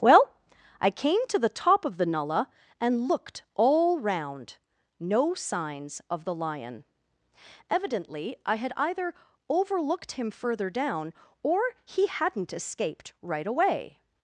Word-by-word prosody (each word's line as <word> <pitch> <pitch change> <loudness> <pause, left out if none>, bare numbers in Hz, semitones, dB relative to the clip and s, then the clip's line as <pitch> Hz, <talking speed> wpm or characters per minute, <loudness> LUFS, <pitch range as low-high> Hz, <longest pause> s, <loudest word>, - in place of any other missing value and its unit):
Well, - - +10 0.5
I - - +6
came 400 +13 +2
to 415 - +2
the 230 - +3
top 365 - +4
of 180 - -3
the 180 - +2
nullah 155 - 0 0.3
and 240 +3 +2
looked 330 - -2
all 315 - +5
round. 150 - -4 0.4
No 225 - +2
signs 145 - -5
of 170 -2 -4
the 180 - -3
lion. 150 -8 -6 0.8
Evidently 170 - -2
I 215 - +2
had 255 +3 -4
either 350 +4 -1 0.4
overlooked 360 -1 0
him 235 -4 -4
further 225 -4 -2
down 185 - -2 0.3
or 335 +8 +3 0.2
he 395 +1 +1
hadn't 315 - -2
escaped 155 - -5
right 155 -2 -4
away. 335 - +1
235 Hz, 135 wpm, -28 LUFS, -, 0.8 s, Well